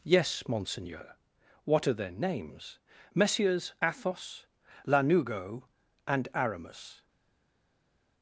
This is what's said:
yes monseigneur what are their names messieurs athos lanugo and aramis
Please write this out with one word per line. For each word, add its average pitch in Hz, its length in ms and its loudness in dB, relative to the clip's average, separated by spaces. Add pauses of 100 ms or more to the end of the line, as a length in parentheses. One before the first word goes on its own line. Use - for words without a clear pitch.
yes 165 440 4
monseigneur 90 680 -6 (460)
what 151 240 2
are 135 60 4
their 101 180 -4
names 110 680 -6 (340)
messieurs 185 680 2
athos - 640 -4 (400)
lanugo 127 760 2 (420)
and 139 260 0
aramis 107 680 -6 (1200)